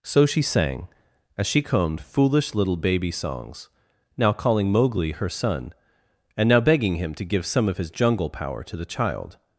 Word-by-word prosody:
So 145 0 +5
she 150 +2 +1
sang, 75 - 0 0.5
as 100 - -1
she 125 +9 +3
combed, 85 - -1
foolish 140 +1 +1
little 95 -4 0
baby 90 0 0
songs, 65 -6 -8 0.5
now 105 - +3
calling 105 -3 +1
Mowgli 105 -8 +2
her - - -5
son, - - -4 0.6
and 110 +1 +3
now 120 0 +7
begging 115 - +3
him 80 -2 -5
to - - -7
give 90 -1 -2
some 105 +6 +1
of 95 - -2
his 85 -4 -5
jungle 115 +2 +1
power - - -8
to - - -11
the 85 0 -8
child. - - -5
100 Hz, 180 wpm, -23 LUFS, 85-120 Hz, 0.6 s, now